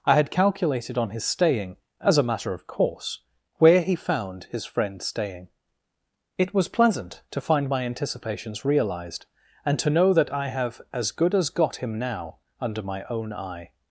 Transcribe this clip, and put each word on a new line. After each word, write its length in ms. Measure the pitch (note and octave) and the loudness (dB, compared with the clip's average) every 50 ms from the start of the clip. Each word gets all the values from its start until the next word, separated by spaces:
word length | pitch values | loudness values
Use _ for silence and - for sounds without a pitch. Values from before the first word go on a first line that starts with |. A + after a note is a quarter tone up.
| _ | _
I 100 | C#3+ C#3 | 4 4
had 160 | D3 D3+ - | 4 4 2
calculated 640 | - F3+ F#3+ G3+ G3 - F3+ D#3 C3+ B2 - - A#2+ | 2 2 2 2 2 0 -2 0 0 -2 -4 -4 -2
on 140 | B2+ A#2 G2+ | -2 -2 -2
his 140 | G#2+ A2+ - | -4 -6 -4
staying, 520 | - - - F3+ E3 C3+ A2 G2 F#2 F#2 _ _ _ _ _ | -6 0 2 2 4 4 2 -2 -6 -10 _ _ _ _ _
as 180 | - G#3+ D#3+ | 2 4 4
a 60 | D3 B2+ | 4 4
matter 300 | A#2+ A2+ G#2 - A2 F#2 | 2 -2 -2 -2 -4 -6
of 140 | F#2 _ | -6 _
course, 520 | - - - F#3 F2 E2 - - - - - _ _ _ _ _ _ _ | -14 0 0 0 0 0 -6 -10 -12 -12 -12 _ _ _ _ _ _ _
where 260 | _ D#3+ D#3+ F3 F#3 | _ 8 8 8 8
he 140 | D#3+ F3+ F#3 | 4 0 -4
found 500 | - - - E3 B2 G#2 F#2+ F#2 F#2 - | -2 -2 -2 -2 -2 -2 -6 -8 -12 -12
his 200 | _ - A2+ - | _ -8 -8 -8
friend 360 | - _ B2 A2 G2 G2 F#2 | -4 _ -2 -2 -2 -4 -8
staying. 480 | - - - - G#2+ G2+ F#2 F2+ F#2 - _ _ _ _ _ _ _ _ _ _ _ _ _ _ _ _ _ | -10 -6 -4 -4 -4 -4 -6 -10 -14 -18 _ _ _ _ _ _ _ _ _ _ _ _ _ _ _ _ _
It 160 | - F#3 - - | -2 -2 2 2
was 140 | G3+ F3 | 0 0
pleasant 540 | - - - A#3 A#3 F#3 C3 F2+ F2 - - _ _ | 0 2 4 4 4 4 0 -6 -10 -14 -18 _ _
to 100 | - C3 | -8 -6
find 280 | - - D#3+ C#3+ C#3+ C3 | 0 2 2 2 2 0
my 140 | C3+ C3 B2+ | -2 -2 -2
anticipations 840 | A#2+ A#2+ - C#3+ C3+ - A#2+ - A2+ G#2+ - - A2+ G#2+ - - | -4 -4 -4 -4 -6 -6 -8 -6 -6 -6 -6 -6 -8 -10 -4 0
realized, 600 | C3+ D3 C#3+ A#2+ G2+ F2+ F2 F2 F2 - - - _ _ _ _ _ _ _ _ | 2 2 2 2 0 -2 -6 -6 -10 -10 -12 -16 _ _ _ _ _ _ _ _
and 120 | C#3+ C#3+ B2 | -2 -2 0
to 100 | - D3+ | 0 0
know 240 | D3 E3 F#3 F#3+ F#3 | 2 4 4 4 4
that 200 | E3 D3 - C#3 | 4 2 0 -2
I 140 | C#3+ C#3 | -4 -4
have 340 | C3+ A2+ C3 B2+ A#2+ - - - _ | -4 -2 -2 -4 -4 -4 -10 -18 _
as 200 | - B2+ A2+ - | -6 -4 -4 -4
good 240 | - - E3+ F3+ G3+ | 0 0 0 2 2
as 140 | G3 E3+ - | 0 0 0
got 280 | _ - E3 - - | _ 0 0 0 0
him 220 | - - A2+ A2 A2 | -6 -6 -6 -4 -4
now 380 | B2 B2+ A2+ F#2 E2+ D#2 - _ _ _ _ _ | -4 -4 -4 -6 -8 -10 -12 _ _ _ _ _
under 220 | B2+ A#2 G#2 G#2+ | -6 -4 -4 -4
my 220 | G2 G2 F#2+ G2 - - | -6 -6 -6 -6 -6 -6
own 220 | A#2+ A2+ A2 G#2+ | -6 -6 -4 -6
eye. 400 | G#2+ F#2 F#2+ F#2 F2+ E2+ F2 - _ _ _ _ | -8 -8 -8 -8 -8 -10 -12 -16 _ _ _ _